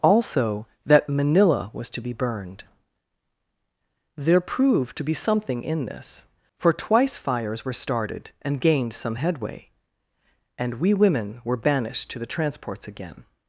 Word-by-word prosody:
Also, 125 - +3 0.2
that 150 +1 +6
Manila 145 - +4
was 120 - -7
to 120 - -5
be 120 +1 -6
burned. 110 -7 -5 1.5
There 165 +5 +4
proved 245 - +1
to - - -3
be 155 +2 0
something 205 - -1
in 160 -4 -2
this, - - -10 0.3
for 170 - +4
twice 255 - +2
fires 115 -4 -3
were 130 -3 -3
started 115 -5 -4
and 140 -2 -3
gained 135 -8 +3
some 115 +1 -5
headway, 135 -3 -4 0.9
and 120 -1 -4
we 195 +5 +4
women 125 - +2
were 125 +2 -1
banished 130 -2 0
to - - -6
the 115 - -6
transports 150 +1 -5
again." - - -13
135 Hz, 140 wpm, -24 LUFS, 120-165 Hz, 1.5 s, that